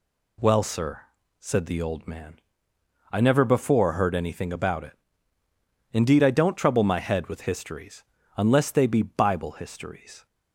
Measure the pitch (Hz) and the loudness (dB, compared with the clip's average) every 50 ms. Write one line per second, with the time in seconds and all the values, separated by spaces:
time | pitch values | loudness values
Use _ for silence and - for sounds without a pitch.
0 | _ _ _ _ _ _ _ - 120 110 110 107 104 - - - 82 73 71 - | _ _ _ _ _ _ _ 0 2 4 4 4 0 -2 -6 -6 -6 -8 -8 -12
1 | - _ _ _ _ _ _ _ - - - 101 85 87 90 82 85 80 80 73 | -18 _ _ _ _ _ _ _ -8 -4 -2 -2 -2 -2 -6 -4 -4 -6 -6 -8
2 | - - 85 80 80 78 85 _ _ _ _ _ _ _ _ _ _ _ _ _ | -10 -14 -14 -14 -14 -18 -20 _ _ _ _ _ _ _ _ _ _ _ _ _
3 | _ _ - 101 120 131 127 139 135 113 127 120 - - 147 120 98 85 80 90 | _ _ -2 2 2 4 4 4 4 4 2 0 2 0 2 2 2 2 2 0
4 | 98 90 87 90 85 85 - - 95 87 87 87 98 95 87 80 78 78 _ _ | 0 0 0 -2 -4 -4 -6 -6 -6 -6 -4 -4 -4 -4 -4 -4 -10 -14 _ _
5 | _ _ _ _ _ _ _ _ _ _ _ _ _ _ _ _ _ _ - 113 | _ _ _ _ _ _ _ _ _ _ _ _ _ _ _ _ _ _ 0 0
6 | 113 120 143 147 143 135 120 156 160 190 185 - - 151 123 120 104 98 90 85 | 4 4 4 6 6 4 4 4 2 2 0 0 -2 2 2 4 2 2 0 -2
7 | - - 107 92 82 - - - - - 90 - - - 82 71 80 - - - | -2 -2 -4 -4 -4 -6 -12 -8 -6 -6 -6 -6 -8 -14 -14 -14 -14 -18 -20 -20
8 | _ _ _ _ _ _ _ - 104 110 127 147 147 - - 151 135 117 110 113 | _ _ _ _ _ _ _ 0 2 4 4 2 2 2 0 0 2 2 2 0
9 | 104 95 _ - 113 101 98 82 - 76 - - 85 - - - - 80 - - | 0 -2 _ 0 0 0 0 -2 -6 -10 -12 -12 -16 -16 -14 -16 -16 -16 -16 -18
10 | - - - - _ _ _ _ _ _ | -20 -20 -20 -20 _ _ _ _ _ _